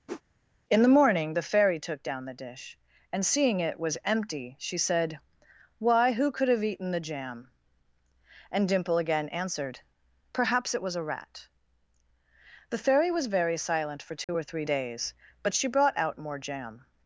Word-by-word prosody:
In 210 +2 +6
the 245 - +8
morning 215 - +6
the 170 +1 0
fairy 200 -5 +3
took 155 -3 -7
down 130 -1 -6
the 130 - -9
dish, 125 0 -13 0.3
and 190 +1 -1
seeing 255 -9 +3
it 160 0 -3
was 165 -1 -1
empty, 155 - -2
she 180 - -5
said, 165 -2 +1 0.6
Why, 235 +2 +5
who 275 +5 +1
could 265 0 0
have 240 -3 +4
eaten 190 -4 -3
the 175 - -1
jam?" 130 -6 -9 1.0
and 195 0 +1
Dimple 180 -3 +1
again 155 -3 0
answered, 150 -8 -5 0.5
Perhaps 250 0 +1
it 240 - -2
was 185 -2 -4
a - - -2
rat." 155 -2 -8 1.2
The 230 - -3
fairy 285 +8 +3
was 330 -7 -1
very 170 -5 +1
silent 155 -3 -2
for 160 - -10
two 170 +2 -5
or 165 - -1
three 155 0 -6
days, 130 -6 -3 0.3
but 205 - 0
she - - +3
brought 275 +2 +3
out 160 -2 -1
more 150 -1 -7
jam. 135 -5 -9
170 Hz, 170 wpm, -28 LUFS, 150-220 Hz, 1.2 s, the